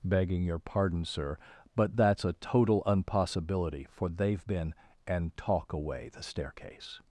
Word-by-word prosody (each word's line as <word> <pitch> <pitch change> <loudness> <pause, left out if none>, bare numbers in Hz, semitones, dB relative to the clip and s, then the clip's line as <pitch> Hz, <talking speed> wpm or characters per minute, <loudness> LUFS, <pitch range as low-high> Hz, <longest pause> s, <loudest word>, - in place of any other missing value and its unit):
"Begging 95 -1 +2
your 85 -2 -1
pardon, 85 -2 0
sir, 75 -1 -4 0.4
but 110 +1 +2
that's 105 -4 +5
a 90 -2 +1
total 110 +3 +4
unpossibility 95 -6 +1
for 90 - -3
they've 100 +2 -1
been 80 -6 -2 0.3
and 85 -2 -2
talk - - -1
away 70 -5 -5
the - - -15
staircase.' - - -9
90 Hz, 145 wpm, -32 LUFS, 85-100 Hz, 0.4 s, that's